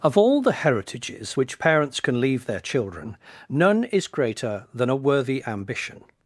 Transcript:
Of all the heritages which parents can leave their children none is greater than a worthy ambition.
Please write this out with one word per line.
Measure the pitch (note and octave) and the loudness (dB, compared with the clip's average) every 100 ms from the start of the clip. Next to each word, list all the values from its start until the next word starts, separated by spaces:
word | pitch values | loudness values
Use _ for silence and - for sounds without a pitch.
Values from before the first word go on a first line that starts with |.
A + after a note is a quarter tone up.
Of | D#3 G3+ | 4 6
all | A3 C#4+ | 6 4
the | B3+ | 2
heritages | - D#3 A#2 - - - - G#2+ | 2 2 2 -4 -12 -12 -12 -6
which | - B2+ - | -2 -2 0
parents | E3 D#3 D3 - | 2 2 0 -2
can | - B2 | -2 0
leave | C3+ C3 | 0 -2
their | - G2 | -4 -8
children | - C3+ G2 D#2+ D#2 G#2+ - - - | -4 -4 -4 -8 -14 -16 -20 -20 -6
none | C3+ F#3 G#3+ | 2 4 4
is | B3 G3 - | 2 -2 -2
greater | - A#2+ G#2 A#2 G#2 - | -2 -2 -2 -6 -8 -10
than | A#2 B2 | -2 0
a | |
worthy | C3+ C3+ C#3 C3 C3 A#2+ | 2 2 2 0 -4 -4
ambition. | G#2 G2 A#2 - - - _ | -8 -6 -8 -10 -14 -20 _